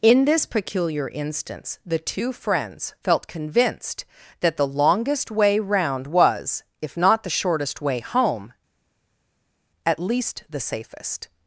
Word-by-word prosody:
In 245 Hz, +4 st, +8 dB
this 310 Hz, +2 st, +4 dB
peculiar 175 Hz, -, -2 dB
instance 150 Hz, +1 st, -5 dB
the 165 Hz, -2 st, -1 dB
two 240 Hz, +10 st, -3 dB
friends -, -, -3 dB
felt -, -, +2 dB
convinced 160 Hz, +9 st, 0 dB, 0.4 s
that 170 Hz, -2 st, +2 dB
the 145 Hz, -, +3 dB
longest 175 Hz, -, +2 dB
way 210 Hz, -1 st, +4 dB
round 175 Hz, -11 st, 0 dB
was, 175 Hz, +4 st, +3 dB, 0.2 s
if 155 Hz, +1 st, -8 dB
not 190 Hz, +6 st, +5 dB
the 185 Hz, -, -7 dB
shortest 155 Hz, -5 st, 0 dB
way 140 Hz, -4 st, -1 dB
home, 125 Hz, -, 0 dB, 1.3 s
at 165 Hz, -1 st, +1 dB
least 235 Hz, +8 st, -2 dB
the 145 Hz, -2 st, -6 dB
safest. 115 Hz, -1 st, -4 dB
170 Hz, 130 wpm, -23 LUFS, 145-220 Hz, 1.3 s, In